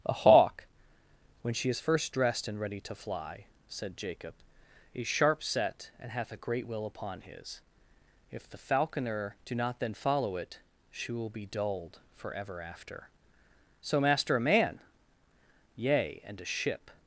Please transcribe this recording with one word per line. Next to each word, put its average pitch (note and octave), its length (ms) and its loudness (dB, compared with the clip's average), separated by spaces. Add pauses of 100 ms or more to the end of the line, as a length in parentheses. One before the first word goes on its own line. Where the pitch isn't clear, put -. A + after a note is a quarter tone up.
"A - 80 0
hawk, - 520 8 (760)
when A#2+ 120 -2
she - 160 0
is A#2+ 100 0
first - 320 0
dressed B2 360 0
and G#2 120 -6
ready G2+ 220 -4
to - 140 -8
fly," F2+ 500 -8 (240)
said F#2+ 280 -8
Jacob, E2+ 380 -8 (580)
"is B2 120 -6
sharp D3+ 360 4
set - 560 -4
and A#2+ 120 -12
hath A#2 220 -6
a A2 40 -10
great A#2 320 -4
will A2 200 -4
upon F#2+ 360 -8
his. - 400 -16 (680)
If - 180 -12
the - 100 -14
falconer A#2+ 840 -2
do - 100 -6
not A#2+ 260 -2
then A#2 140 -2
follow C3+ 420 0
it, - 240 -8 (300)
she - 220 -8
will A2+ 180 -4
be G#2+ 160 -8
dulled F#2+ 540 -4 (140)
for - 200 -8
ever G2 260 -6
after. - 500 -12 (720)
So, - 200 0
master, C#3 360 4
a A#2 40 2
man! D3+ 400 2 (960)
Yea, A#2 480 0
and G2+ 160 -12
a F2+ 40 -12
ship." - 460 -4 (180)